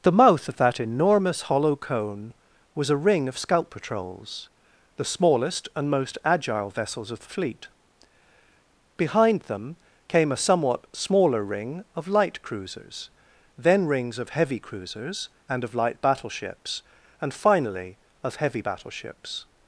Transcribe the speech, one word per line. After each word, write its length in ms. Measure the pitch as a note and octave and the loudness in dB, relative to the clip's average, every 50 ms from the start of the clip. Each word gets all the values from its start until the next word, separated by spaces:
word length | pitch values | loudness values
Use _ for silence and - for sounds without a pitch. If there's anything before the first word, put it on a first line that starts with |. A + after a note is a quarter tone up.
| - | 4
The 80 | F#3 | 4
mouth 380 | E3+ G#3 C4 B3 F3 C3 - - | 6 8 8 8 6 4 0 -8
of 80 | - | 0
that 220 | - C3 B2 - - | 2 2 2 4 2
enormous 600 | A#2+ A2+ A#2 B2+ D#3+ G3 G#3 G3+ F#3+ F#3 E3 - | -4 -4 0 2 4 4 4 4 4 0 -2 -4
hollow 340 | - - C#3 C#3 D3 D#3 D3 | -2 0 0 2 2 2 0
cone 580 | C#3 - - C#3 A2+ G#2 G#2 G2+ G#2 G#2 A2+ - _ _ _ _ _ _ _ _ | 0 -4 -4 -2 -2 -2 -4 -6 -10 -12 -14 -16 _ _ _ _ _ _ _ _
was 160 | D3+ C#3+ C3+ | -4 0 0
a 60 | D3 | 0
ring 320 | C#3+ D3+ G3+ G#3 E3 C3+ | 2 4 2 2 4 0
of 100 | C3 C3 | -2 -4
scout 320 | - - - F#3 E3+ - _ | -8 -2 0 0 0 0 _
patrols, 800 | - - - - A#2+ G2+ F2+ F2+ F#2 G2 G#2+ - - - - _ _ _ _ _ _ _ _ _ _ | -12 -16 -10 -8 -6 -6 -6 -8 -12 -14 -14 -14 -14 -14 -16 _ _ _ _ _ _ _ _ _ _
the 80 | - C#3 | -6 -6
smallest 640 | - - - F3+ E3+ C#3+ A#2 B2 E3+ F3+ - - - _ | -6 0 4 4 6 6 4 2 -2 -4 -6 -10 -8 _
and 160 | D#3 C#3+ D3 | -4 -2 0
most 260 | C#3+ C3+ C3 - - - - | 0 0 -2 -4 -8 -4 0
agile 460 | D3+ F3 E3+ - - A2 G#2+ G2+ G2+ | 0 0 0 0 -2 -2 -2 -2 -4
vessels 400 | - A#2 G#2+ - - B2 A2 G2 | -4 -6 -6 -4 -6 -10 -8 -10
of 80 | A#2 - | -10 -12
the 60 | - | -12
fleet. 420 | - - G3+ F3+ B2+ - _ - - _ _ _ _ _ _ - _ _ _ _ _ _ _ _ _ _ _ _ _ _ _ _ _ _ | -10 -6 -4 -4 -4 -4 _ -18 -20 _ _ _ _ _ _ -20 _ _ _ _ _ _ _ _ _ _ _ _ _ _ _ _ _ _
Behind 440 | - E3+ D3 - G#3+ A3+ A3+ G#3+ E3 | -4 -2 2 4 4 6 6 4 0
them 340 | - - A2+ G2 G#2+ C3 E3+ _ _ _ _ _ _ | -2 -6 -6 -6 -6 -12 -14 _ _ _ _ _ _
came 240 | - - E3 D#3+ D3 | 2 2 4 4 4
a 60 | C3 | 0
somewhat 500 | - - - F#3 F3+ D3+ C3 B2 - - _ | 0 4 4 4 4 4 0 0 -2 -6 _
smaller 540 | - - - - F#3+ G3 F#3 D#3 B2 A2 G#2 | -10 -10 -2 2 4 4 6 4 4 0 -2
ring 380 | G2 G#2 G2+ G#2+ A#2+ D3+ F3+ G#3+ _ _ | -4 -6 -6 -6 -8 -10 -10 -14 _ _
of 120 | E3 D3+ | -10 -6
light 340 | F3+ G3+ G#3 G3+ - - - | 0 0 0 0 0 -4 -12
cruisers, 680 | - - A#2+ G#2 F#2+ F2+ - - - - - - - - _ _ _ _ _ _ _ _ _ - | -12 -10 -8 -8 -8 -10 -14 -16 -16 -16 -16 -16 -16 -16 _ _ _ _ _ _ _ _ _ 0
then 260 | A#2+ E3 F#3 G3+ F#3 | 4 4 4 4 4
rings 320 | D3+ C#3+ C3 B2 A#2+ A2 | 2 0 0 -2 -4 -6
of 120 | B2 A#2+ - | -8 -10 -6
heavy 280 | - C#3+ E3 C#3 C3+ | 0 -2 0 0 -2
cruisers 720 | G#2 - - - G2 F#2 F2+ - G#2+ A#2 D#3+ G3+ - - - _ _ _ | -8 -6 -10 -12 -12 -12 -12 -12 -10 -10 -10 -8 -10 -10 -12 _ _ _
and 160 | - C3+ B2 B2 | -6 -6 -4 -4
of 120 | A2+ A#2 | -4 -2
light 260 | A#2+ A#2 A#2+ - _ | 0 0 0 -2 _
battleships, 800 | - C3+ C3+ - - A2 - - G#2+ F#2+ - _ _ - - - _ _ _ _ _ _ _ _ | 2 2 2 2 -2 -12 -10 -8 -10 -10 -12 _ _ -10 -10 -10 _ _ _ _ _ _ _ _
and 100 | - C#3+ | -6 -6
finally 640 | - - - G#3 G#3 F3+ C3+ A2 F#2+ F#2 F#2 F#2 F#2+ _ _ _ _ _ - | -6 2 4 4 4 4 2 -2 -4 -6 -10 -10 -14 _ _ _ _ _ -8
of 140 | C3 - | -8 -4
heavy 240 | - D#3 C#3 - A#2 | -2 -4 -2 -2 -4
battleships. 880 | G2+ G#2 F#2+ - - A#2 - - - A2+ - _ - - - - - _ _ _ _ | -4 -4 -6 -6 -10 -14 -14 -12 -14 -14 -16 _ -14 -14 -14 -14 -14 _ _ _ _